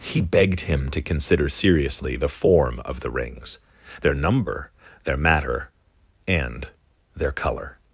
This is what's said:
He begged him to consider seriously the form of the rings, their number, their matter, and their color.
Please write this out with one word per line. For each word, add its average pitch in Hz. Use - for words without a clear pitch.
He -
begged 95
him 69
to 76
consider 76
seriously 71
the 67
form 69
of 65
the 60
rings, 62
their 71
number, 85
their 67
matter, 73
and 65
their 73
color. -